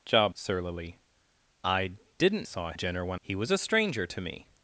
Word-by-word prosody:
Job 105 -5 +6
surlily. 85 -2 -5 0.7
"I 95 0 +2 0.3
didn't 195 +5 +4
saw 85 -3 -6
Jenner 90 0 -3
when; 90 0 -4
he 100 - -4
was 105 +4 -2
a 195 - +6
stranger 205 - +3
to 90 - -7
me." 85 -3 -8
95 Hz, 170 wpm, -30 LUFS, 90-115 Hz, 0.7 s, Job